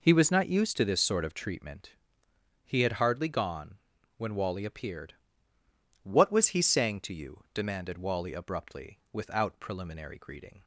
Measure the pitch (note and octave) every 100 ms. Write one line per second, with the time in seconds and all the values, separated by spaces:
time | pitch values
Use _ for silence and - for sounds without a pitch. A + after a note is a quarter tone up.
0 | - E3 D#3+ F#3 F#3 F#3 A3 - G#2 F#2+
1 | - F#2+ D#2 - - F2+ C#2+ D2+ - _
2 | _ _ _ _ _ _ _ C3 A#2+ G#2+
3 | A#2+ B2 D#3+ C#3+ F#2+ D#2+ D2+ F#2+ _ _
4 | _ _ A2 G2+ F#2+ F2+ G#2 - A2+ E2
5 | D2+ _ _ _ _ _ _ _ _ _
6 | G2 G#2+ G3 G#3+ A3 F3 E3+ D3 A2+ G2+
7 | - E2+ C#2 - _ - G#2 G2 F2+ F2
8 | F#2+ F2+ F2 D#2 - F2 - - - -
9 | _ G#2+ F#2 G2 G#2 _ - F#2+ F2 D#2+
10 | D2 - - - - -